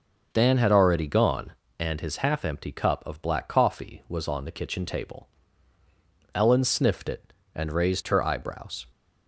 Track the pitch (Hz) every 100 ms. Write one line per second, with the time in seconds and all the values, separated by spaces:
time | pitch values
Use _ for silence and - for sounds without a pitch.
0 | _ _ _ 110 123 131 113 101 92 82
1 | 76 110 107 62 - - _ - 82 78
2 | 82 - 143 151 82 73 73 - 92 71
3 | - 78 82 76 - - 117 - - -
4 | - 85 80 71 69 - 80 - 90 69
5 | - - - _ _ _ _ _ _ _
6 | _ _ _ - 110 127 127 - 123 -
7 | - 65 _ _ _ - 78 80 87 92
8 | - 98 78 67 - - - - - _
9 | _ _